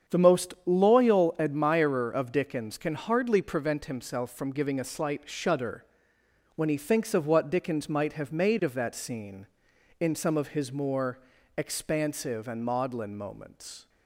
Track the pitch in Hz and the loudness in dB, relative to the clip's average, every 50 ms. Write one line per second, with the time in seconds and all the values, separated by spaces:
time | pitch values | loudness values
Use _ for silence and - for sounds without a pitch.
0 | _ _ - 175 175 180 180 175 - - - _ _ 180 180 185 196 208 226 254 | _ _ 2 8 8 8 8 8 2 -6 -10 _ _ 0 4 6 8 8 8 8
1 | 247 233 208 190 175 165 - - 160 151 139 151 151 151 160 170 156 147 135 127 | 8 6 6 6 4 4 2 0 -2 -2 0 0 2 2 4 4 2 2 2 0
2 | 120 117 - 131 131 120 120 147 131 - - 127 110 107 - - - 170 156 - | -2 -2 -2 -4 -4 0 0 -2 -2 0 -6 -8 -8 -8 -12 -8 -6 -6 -6 -6
3 | - 214 226 240 262 240 220 196 - - - 160 139 156 147 147 - - 135 123 | -2 0 0 0 2 4 2 2 2 0 -4 -2 0 0 -2 -2 -4 -8 -8 -8
4 | - - - 123 123 117 - - 139 139 135 147 147 139 139 135 123 - - - | -8 -6 -6 -6 -6 -6 -8 -8 -8 -6 -2 -2 -2 -2 -2 -4 -4 -6 -6 -6
5 | 160 143 147 - - - - - - 196 165 135 127 110 - - - _ _ _ | -4 -4 -4 -6 -8 -12 -12 -4 0 0 0 0 -2 -6 -8 -10 -16 _ _ _
6 | _ _ _ _ _ _ _ _ _ _ _ - 160 156 147 143 - - 226 226 | _ _ _ _ _ _ _ _ _ _ _ -2 0 0 0 -2 0 0 0 0
7 | - - - 185 143 151 160 160 147 147 160 180 - - 165 151 - - 151 143 | 2 0 -2 0 2 4 4 4 4 2 -4 -2 -2 -2 -4 -4 -2 -2 -2 -2
8 | 151 151 - 156 147 123 160 160 185 208 226 226 180 147 120 131 120 113 - - | -2 -2 -4 -6 -8 -6 -2 0 2 2 2 2 0 -2 -2 -4 -4 -4 -6 -8
9 | - - 127 113 104 101 98 95 101 _ _ _ _ _ _ _ _ _ _ _ | -10 -8 -8 -8 -8 -12 -14 -16 -16 _ _ _ _ _ _ _ _ _ _ _
10 | 170 165 151 - - 175 156 147 143 - - 151 139 123 131 143 143 135 135 135 | -2 0 0 0 0 0 0 0 -2 -2 -4 -4 -4 -2 -4 -4 -2 -2 0 0
11 | 131 127 123 - _ _ _ _ _ _ _ - 147 - - - - - 160 151 | -2 -2 -4 -8 _ _ _ _ _ _ _ -6 -6 -4 -6 -8 -4 -2 -2 0
12 | 151 151 147 - - 143 120 110 107 127 117 113 117 120 123 123 131 135 123 120 | 0 -2 -4 -6 -6 -4 -6 -4 -6 -6 -6 -4 -2 -2 0 0 -2 -2 -4 -6
13 | 107 101 104 101 101 98 107 107 104 - - _ - - - - - _ _ _ | -6 -8 -8 -8 -10 -10 -10 -14 -18 -20 -20 _ -18 -18 -18 -18 -20 _ _ _
14 | _ | _